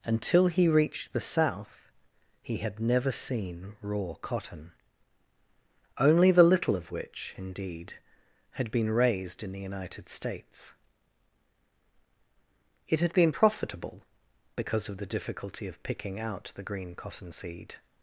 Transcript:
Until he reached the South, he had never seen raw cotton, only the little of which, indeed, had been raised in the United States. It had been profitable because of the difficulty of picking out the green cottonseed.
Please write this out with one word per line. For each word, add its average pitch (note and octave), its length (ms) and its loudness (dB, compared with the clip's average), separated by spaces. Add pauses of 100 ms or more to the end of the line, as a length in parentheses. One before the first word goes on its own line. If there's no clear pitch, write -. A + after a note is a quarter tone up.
Until F3 440 4
he F3 200 4
reached D#3 460 2
the B2 80 0
South, - 680 -2 (500)
he A2+ 160 -4
had G#2+ 220 -6
never B2 320 2
seen G2 720 -4
raw G2+ 340 -4
cotton, E2+ 560 -8 (1300)
only E3 340 8
the F3 120 10
little E3+ 320 4
of F2 160 -8
which, - 460 -8
indeed, F#2 560 -8 (580)
had A2+ 200 -4
been A2+ 180 2
raised A2 540 0
in F#2+ 80 -8
the G2 80 -8
United F#2+ 500 -8
States. - 640 -10 (2250)
It D#3 120 2
had E3 140 0
been E3 180 6
profitable - 760 0 (520)
because A2 340 -2
of G2 80 -6
the G2 100 -6
difficulty G2+ 600 -6
of - 160 -12
picking G2+ 360 -6
out A2 360 -6
the G2+ 80 -10
green F#2 320 -6
cottonseed. F2+ 800 -10 (280)